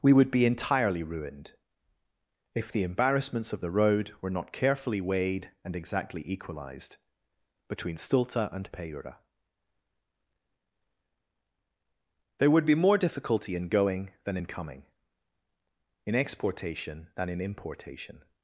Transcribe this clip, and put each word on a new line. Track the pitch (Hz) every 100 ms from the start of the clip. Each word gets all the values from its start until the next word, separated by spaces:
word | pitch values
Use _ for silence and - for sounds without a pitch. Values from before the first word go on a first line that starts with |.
We | 139
would | 135 135
be | 127
entirely | 120 120 - 135 113 87
ruined | 80 82 71 71 71 _ _ _ _ _ _ _ _ _ _
if | 117 -
the | 110
embarrassments | 90 92 131 139 135 120 110
of | 95
the | 87
road | 95 107 104 101 -
were | 95
not | 92 -
carefully | - 135 139 - 104
weighed | 90 95 95 95 - _
and | 98 87
exactly | 82 98 - 87
equalized, | 73 95 - 78 67 67 - - _ _ _ _ _ _ _
between | 104 90
Stulta | 82 - 131 120 120 104
and | 95 95
Peura. | - 82 73 67 - _ _ _ _ _ _ _ _ _ _ _ _ _ _ _ _ _ _ _ _ _ _ _ _ _ _ _ _ _ _ _ _
There | 147
would | 160
be | 151
more | 151 185
difficulty | 202 175 - - 110 - 87
in | 87
going | 104 101 95 95 _
than | -
in | 92 87
coming; | - 78 65 - _ _ _ _ _ _ _ _ _ _ _
in | -
exportation | 117 135 - 101 90 90 80 - 78 80
than | - 90
in | 87
importation. | 95 98 - 73 - 67 - 73 _ _